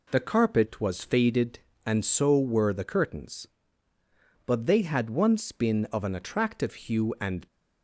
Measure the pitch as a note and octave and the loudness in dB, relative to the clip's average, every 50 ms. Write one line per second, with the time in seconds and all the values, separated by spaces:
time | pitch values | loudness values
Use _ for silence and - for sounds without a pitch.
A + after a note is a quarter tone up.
0 | _ _ - - - - - A3 A#3 A3 - A#2 A2 - - - G#2+ G2 F#2 - | _ _ -2 -2 0 2 2 2 2 4 4 2 2 2 0 -4 -4 -4 -4 -6
1 | - - - B2 A#2+ A#2+ A#2+ B2 A#2+ A#2 - - _ _ _ _ _ A2+ A2 A2 | -4 0 2 4 4 4 2 2 -2 -2 -6 -18 _ _ _ _ _ 0 0 0
2 | G2 - - - C#3+ C#3+ D3 C#3 C3+ B2 A2+ A2 G#2+ G#2 G2 F#2+ F#2 - - G3 | 0 0 -2 0 4 4 4 4 2 2 2 2 2 2 0 -2 -6 -2 -2 -2
3 | D#3+ - - D2+ B1 - - - - _ _ _ _ _ _ _ _ _ _ _ | -2 -2 -4 -12 -12 -12 -16 -18 -18 _ _ _ _ _ _ _ _ _ _ _
4 | _ _ _ _ _ _ _ _ _ - B2 A2+ A#2 C3+ G3 A3+ G3 D#3 D3+ C3 | _ _ _ _ _ _ _ _ _ -2 -2 0 2 2 2 2 2 0 -2 -2
5 | A2+ A2+ A2 D3 G3+ A3+ A3+ G#3+ - - - _ A#2 A2+ A2 G#2+ G#2+ - - A2 | -2 -2 -2 0 2 2 2 0 -2 -12 -4 _ 0 0 2 0 0 -2 -4 -4
6 | F#2+ G2 F#2+ F2+ - - - G#3 A3+ G#3+ - - C#3 B2 - - - - A2+ A2 | -4 -4 -6 -6 -8 -6 -4 -4 -4 -4 -4 -6 -6 -6 -6 -12 -8 -4 -2 0
7 | A2 A2 A2+ _ G#2 G2 F#2 F2 - _ _ _ _ _ _ _ | 0 -2 -4 _ -4 -4 -4 -6 -8 _ _ _ _ _ _ _